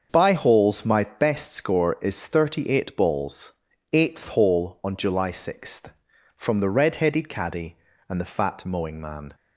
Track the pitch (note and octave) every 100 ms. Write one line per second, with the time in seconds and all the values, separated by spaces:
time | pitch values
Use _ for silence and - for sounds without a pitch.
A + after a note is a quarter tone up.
0 | _ E3 F#3+ F3+ B2 A2 G#2 - A2 A2
1 | G#2 - D3+ D3 - - - F2+ E2+ -
2 | G2 F#2+ - D#3 D3 - - C3+ - -
3 | F2+ C#2+ C#2 - - _ _ _ _ D#3
4 | E3 - - - G2+ F2 F2 - G2 F#2+
5 | G2+ F#2 F#2 F#2 - - - - - _
6 | _ _ _ _ - G#2 G2 G#2+ D3+ D#3
7 | D#3 D#3 - - E2+ E2+ E2 _ _ _
8 | _ F2+ E2+ - G2 - F#2+ F2+ D#2+ D#2
9 | D#2 D2+ C#2+ - _